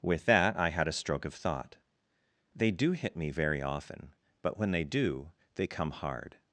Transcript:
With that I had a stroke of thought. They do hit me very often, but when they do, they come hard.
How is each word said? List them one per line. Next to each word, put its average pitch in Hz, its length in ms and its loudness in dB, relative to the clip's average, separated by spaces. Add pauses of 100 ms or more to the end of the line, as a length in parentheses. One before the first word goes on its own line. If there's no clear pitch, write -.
With 87 240 0
that 101 320 6
I 87 120 2
had 80 180 2
a 80 40 0
stroke - 340 -2
of 82 80 -6
thought. 67 440 -4 (760)
They 110 160 2
do 143 220 0
hit 143 220 -4
me 78 160 -2
very 76 300 0
often, 71 540 -8 (260)
but - 160 -2
when 101 140 0
they 85 140 2
do, 78 460 -2 (240)
they 95 120 -2
come 78 240 -4
hard. 67 460 -8 (160)